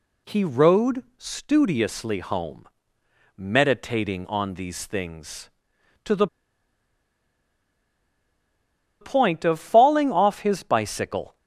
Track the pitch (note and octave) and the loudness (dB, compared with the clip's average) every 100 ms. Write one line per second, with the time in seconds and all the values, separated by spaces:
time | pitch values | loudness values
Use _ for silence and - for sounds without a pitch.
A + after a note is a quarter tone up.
0 | _ _ - G#3 F3+ A#2+ D#3+ F#3+ B3 B3+ | _ _ -6 -4 -2 4 4 4 0 -4
1 | - _ - - - D4+ B3+ B2 G2+ - | -10 _ -14 -14 0 2 2 0 -2 -4
2 | A2+ G2+ - F#2+ E2 C2 - _ _ _ | -6 -6 -4 -6 -6 -12 -20 _ _ _
3 | _ _ _ - F#2+ A#2+ C#3+ A#2+ - A#2 | _ _ _ -14 -2 2 2 0 -2 -4
4 | G#2 F#2 F#2 G#2 G2 F2+ F2+ F2 - G2+ | -4 -6 -6 -6 -6 -8 -10 -12 -8 -6
5 | F2+ E2 D#2 - - _ _ _ _ _ | -6 -12 -16 -18 -20 _ _ _ _ _
6 | - F#3+ G#3 _ _ _ _ _ _ _ | -4 -2 -2 _ _ _ _ _ _ _
7 | _ _ _ _ _ _ _ _ _ _ | _ _ _ _ _ _ _ _ _ _
8 | _ _ _ _ _ _ _ _ _ _ | _ _ _ _ _ _ _ _ _ _
9 | - C4+ A3+ D#3+ E3+ D#3+ - A3 C4+ D4+ | -2 2 2 2 -2 -2 4 6 6 4
10 | C#4+ E3+ G3+ - G#3 G3 - A#2 G#2 - | 0 2 2 2 -4 -4 0 0 0 -6
11 | G#2 F#2+ C#2+ _ | -6 -6 -8 _